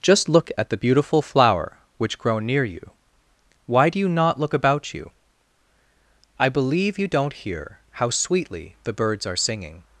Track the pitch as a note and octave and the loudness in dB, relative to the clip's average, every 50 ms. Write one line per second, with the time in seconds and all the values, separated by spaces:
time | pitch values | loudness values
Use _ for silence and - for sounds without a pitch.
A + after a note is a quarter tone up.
0 | - - F#3+ G3+ - - D3+ E3 - - - - A2 _ A#2 G#2+ - A#2+ B2+ C#3+ | 6 4 4 4 4 4 4 4 4 2 -4 -4 -2 _ -4 0 2 4 4 4
1 | C#3+ - - D#3 C#3+ - - C#3 B2 A#2 G2 E2+ D#2 - - _ _ _ _ _ | 2 2 0 0 0 2 4 4 6 6 4 2 -2 -6 -10 _ _ _ _ _
2 | A2+ A2 - _ - A#2+ A2+ A2 G#2+ A#2 C3 C#3+ C3 G#2+ E2+ - - - _ _ | -4 -4 -4 _ -2 -2 0 0 -2 -2 0 0 -2 -2 -6 -12 -16 -18 _ _
3 | _ _ _ _ _ _ _ _ _ _ _ _ _ - A#2 B2+ C#3 E3 - G3 | _ _ _ _ _ _ _ _ _ _ _ _ _ 0 4 4 4 4 2 0
4 | G3 F#3 E3+ E3 E3 E3 - C3 D3+ D3 - C#3 - C3+ C#3+ D3 - - - - | -2 0 0 2 0 0 0 -2 -4 -2 -2 0 2 2 0 0 -4 -10 -12 -12
5 | - - _ _ _ _ _ _ _ _ _ _ _ _ _ _ _ _ _ _ | -14 -14 _ _ _ _ _ _ _ _ _ _ _ _ _ _ _ _ _ _
6 | _ _ _ _ _ _ _ - B2+ C3+ C3 C#3+ C3 C3 D3+ F3+ G3 G#3 G3+ - | _ _ _ _ _ _ _ 0 0 0 2 0 -2 0 0 0 -2 -2 -2 -4
7 | G3 F#3 - C#3+ C#3 C#3+ - - - G#2 F2+ D#2 C#2+ - - _ _ _ - - | -4 -2 -2 -2 -2 -4 -8 -10 -10 -8 -8 -8 -10 -14 -18 _ _ _ -6 -4
8 | B2 A#2+ - - - - F3 F#3 E3 - F#2+ E2 D#2+ D#2+ _ _ _ A#2 G#2+ - | -2 -2 -2 -4 -2 0 -2 -2 -2 -4 -10 -12 -12 -14 _ _ _ -10 -4 -2
9 | A2+ G#2+ G#2+ G#2 - G#2 F2+ - - - A2+ G#2 F2+ D#2 D#2 E2+ _ _ _ _ | -2 -2 -2 -4 -6 -6 -4 -4 -4 -4 -4 -6 -10 -14 -16 -20 _ _ _ _